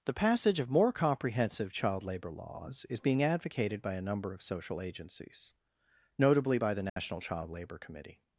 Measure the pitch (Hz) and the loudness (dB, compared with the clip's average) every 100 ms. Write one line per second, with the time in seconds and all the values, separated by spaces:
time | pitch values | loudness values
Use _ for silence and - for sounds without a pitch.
0 | - 131 214 233 220 175 123 143 226 - | -4 2 4 4 4 2 2 4 4 4
1 | 160 139 131 113 113 - 98 - 110 95 | 2 2 0 2 2 0 -2 0 0 0
2 | 98 92 90 78 85 - 85 135 - 110 | -2 -6 -6 -10 -10 -10 -4 -2 -2 0
3 | 139 131 147 170 165 - 107 104 101 92 | 2 4 4 2 -2 -2 -2 0 -4 -4
4 | 98 104 98 95 - 90 - 87 92 87 | -2 -2 -4 -6 -4 -4 -4 -6 -6 -8
5 | 80 - - - - _ _ _ _ _ | -8 -8 -8 -10 -10 _ _ _ _ _
6 | _ - 135 143 135 123 110 101 95 - | _ 4 6 6 4 2 2 0 -4 -4
7 | - 87 - 85 82 85 87 82 - 76 | -6 -6 -6 -6 -6 -10 -10 -12 -12 -14
8 | 71 - _ | -14 -18 _